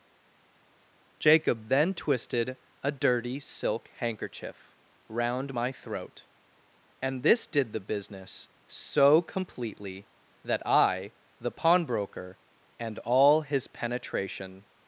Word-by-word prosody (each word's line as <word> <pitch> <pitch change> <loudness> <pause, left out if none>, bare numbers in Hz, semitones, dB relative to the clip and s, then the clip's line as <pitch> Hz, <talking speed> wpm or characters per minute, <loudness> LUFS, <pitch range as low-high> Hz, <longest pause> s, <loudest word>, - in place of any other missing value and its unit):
Jacob 150 -8 +4
then 150 +9 +3
twisted 130 -5 -1 0.3
a 140 - +1
dirty 125 -1 0
silk - - -2
handkerchief 115 -3 -6 0.3
round 120 +4 -2
my 120 0 -1
throat, - - -9 0.8
and 130 -1 -3
this 235 - +6
did 140 -8 0
the 110 - -3
business 95 -1 -5 0.2
so 145 +4 +5
completely, 110 - -7 0.4
that - - -1
I 95 +2 +3 0.3
the 120 - -3
pawnbroker 115 - +1 0.4
and 115 -2 -6
all 140 +6 +6
his 145 -4 -1
penetration. 95 -5 -5
125 Hz, 100 wpm, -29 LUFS, 110-140 Hz, 0.8 s, this